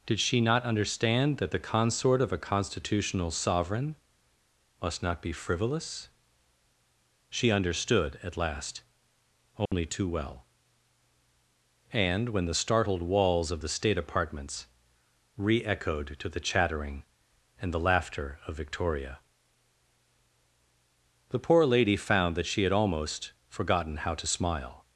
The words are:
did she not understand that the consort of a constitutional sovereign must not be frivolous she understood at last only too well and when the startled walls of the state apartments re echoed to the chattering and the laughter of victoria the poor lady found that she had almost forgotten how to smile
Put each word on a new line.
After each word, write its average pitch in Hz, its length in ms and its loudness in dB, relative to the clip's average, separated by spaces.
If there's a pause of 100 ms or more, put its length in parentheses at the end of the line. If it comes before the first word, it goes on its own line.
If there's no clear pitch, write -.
did 110 140 0
she 123 220 2
not 117 220 4
understand 117 720 2
that 92 140 -2
the 95 100 -2
consort 117 600 2
of 110 100 0
a 92 60 -2
constitutional 98 920 -2
sovereign 101 640 -2 (880)
must 87 200 -4
not 87 200 -2
be 85 100 -6
frivolous 110 760 -6 (1200)
she 117 220 2
understood 90 720 0
at 90 160 -8
last 76 460 -6 (720)
only 92 280 -2
too 92 220 -4
well 71 380 -6 (1500)
and 104 380 2
when 95 160 0
the 85 80 -2
startled 104 480 2
walls 87 480 2
of 80 120 -6
the 78 80 -6
state 104 280 0
apartments 80 720 -6 (680)
re 110 280 0
echoed 78 540 -4
to 95 100 -8
the 82 120 -6
chattering 76 640 -2 (540)
and 87 140 -4
the 82 80 -2
laughter 82 680 0
of 80 80 -8
victoria 73 640 -4 (2000)
the 127 80 -2
poor 165 260 6
lady 120 320 6
found 90 380 4
that 85 120 0
she - 160 0
had 92 100 4
almost 90 600 0 (160)
forgotten 87 480 -2
how 82 180 -4
to - 120 -8
smile 78 580 -4 (120)